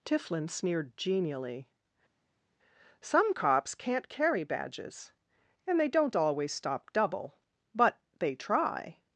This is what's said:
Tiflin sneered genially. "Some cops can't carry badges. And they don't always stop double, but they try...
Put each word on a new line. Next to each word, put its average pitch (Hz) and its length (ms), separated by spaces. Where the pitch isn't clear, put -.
Tiflin 165 440
sneered 165 480
genially. 139 680
"Some 381 340
cops 202 400
can't 247 340
carry 277 360
badges. - 680
And 349 140
they 302 80
don't 294 280
always 147 360
stop - 400
double, 156 440
but 226 240
they 139 160
try... - 600